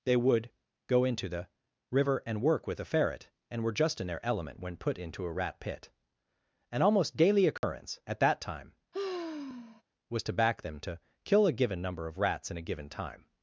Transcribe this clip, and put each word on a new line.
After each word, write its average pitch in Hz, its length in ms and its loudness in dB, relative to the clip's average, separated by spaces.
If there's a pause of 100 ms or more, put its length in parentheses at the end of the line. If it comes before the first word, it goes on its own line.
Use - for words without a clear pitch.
They 127 100 4
would 120 340 4 (380)
go 123 160 4
into 120 260 -2
the 87 180 -6 (440)
river 135 340 2
and 110 160 -2
work 147 260 2
with 90 120 -2
a 95 60 -4
ferret, 104 440 0 (200)
and 113 160 -4
were 113 80 2
just 156 260 0
in 95 80 -2
their 87 180 -6
element 85 360 -4
when 90 160 -6
put - 220 -4
into 87 260 -8
a 85 80 -4
rat 87 260 -2
pit. - 320 -8 (840)
An 123 100 0
almost 202 340 2
daily 190 320 6
occurrence, - 580 -4
at 107 140 -6
that 135 200 2
time, - 340 -10 (1400)
was 113 120 -4
to - 100 -4
back 113 300 2
them 78 180 -6
to 85 200 -8 (240)
kill 208 240 6
a 156 40 4
given 107 300 0
number 90 240 -4
of 80 120 -8
rats 95 340 0
in 82 40 -4
a 85 60 -6
given 76 260 -6
time. 71 380 -10 (160)